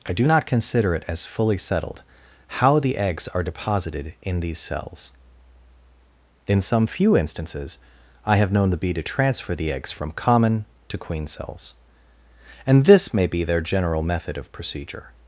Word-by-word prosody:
I 90 Hz, -, -4 dB
do 120 Hz, +9 st, +2 dB
not 160 Hz, 0 st, +4 dB
consider 115 Hz, -6 st, +1 dB
it 80 Hz, -, -6 dB
as 85 Hz, -1 st, -1 dB
fully 110 Hz, -3 st, -1 dB
settled, 90 Hz, -, -3 dB, 0.4 s
how 135 Hz, +4 st, +4 dB
the 135 Hz, -3 st, -1 dB
eggs 95 Hz, -5 st, 0 dB
are 90 Hz, -, -3 dB
deposited 85 Hz, -4 st, -5 dB
in 90 Hz, -2 st, -4 dB
these 85 Hz, -1 st, -2 dB
cells. 65 Hz, -, -1 dB, 1.4 s
In 100 Hz, -1 st, +3 dB
some 110 Hz, +3 st, +4 dB
few 195 Hz, -, +3 dB
instances, 80 Hz, -2 st, -3 dB, 0.5 s
I 105 Hz, -1 st, +4 dB
have 100 Hz, -2 st, +2 dB
known 100 Hz, -1 st, +3 dB
the 90 Hz, -, 0 dB
bee 90 Hz, +2 st, -3 dB
to 80 Hz, -, -5 dB
transfer 135 Hz, -, -1 dB
the 80 Hz, -2 st, -3 dB
eggs -, -, -4 dB
from 75 Hz, +1 st, -8 dB
common 110 Hz, +2 st, +2 dB, 0.2 s
to -, -, -7 dB
queen 80 Hz, -3 st, -8 dB
cells, 75 Hz, -, -5 dB, 0.9 s
and 135 Hz, +1 st, +6 dB
this 200 Hz, -6 st, +8 dB
may 95 Hz, -5 st, +2 dB
be 85 Hz, 0 st, -3 dB
their 85 Hz, 0 st, 0 dB
general 85 Hz, -1 st, -1 dB
method 85 Hz, +1 st, -4 dB
of -, -, -11 dB
procedure. -, -, -6 dB
95 Hz, 170 wpm, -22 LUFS, 85-115 Hz, 1.4 s, this